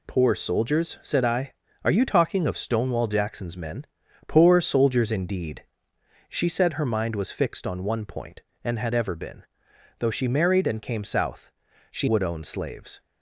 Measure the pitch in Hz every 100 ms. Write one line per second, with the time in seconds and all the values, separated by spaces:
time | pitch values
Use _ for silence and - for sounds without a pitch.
0 | - - 127 101 - 90 117 151 170 -
1 | - 139 123 120 135 _ _ _ 113 170
2 | 254 185 165 190 147 - - 113 127 120
3 | 113 104 104 - 90 87 80 98 - _
4 | _ _ - 156 175 180 - 135 135 123
5 | 110 104 92 95 82 69 _ _ _ _
6 | _ _ _ - 175 - 175 151 139 110
7 | 113 110 95 - 127 - 110 90 95 113
8 | 104 - 55 - _ _ 123 117 117 120
9 | 107 82 82 - - _ _ _ _ _
10 | 117 - 123 135 175 185 151 110 - 113
11 | 101 107 76 - - _ _ _ _ -
12 | 131 110 90 82 80 98 78 55 - -
13 | _ _